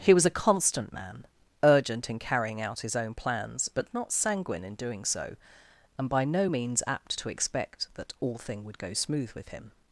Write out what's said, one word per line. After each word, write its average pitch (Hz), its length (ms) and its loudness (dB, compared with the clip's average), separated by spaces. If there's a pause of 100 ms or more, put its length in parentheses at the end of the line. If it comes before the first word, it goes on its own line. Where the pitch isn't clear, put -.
He 190 140 10
was 175 100 6
a 175 60 6
constant - 600 2
man; 95 340 -12 (380)
urgent 135 460 6
in 113 80 -4
carrying 110 420 -2
out 110 200 -6
his - 160 -6
own 113 180 -2
plans, 113 560 -4
but - 240 -4
not 240 180 -4
sanguine 185 520 -2
in 95 100 -10
doing 117 320 -8
so, - 300 -4 (640)
and 135 100 -2
by 135 160 2
no 180 240 2
means 123 380 0
apt - 340 -6
to - 100 -6
expect - 680 -6
that - 220 -12
all 120 180 -2
thing 104 260 -8
would 107 140 -12
go 92 160 -8
smooth 143 380 -2
with - 160 -12
him. - 240 -14 (200)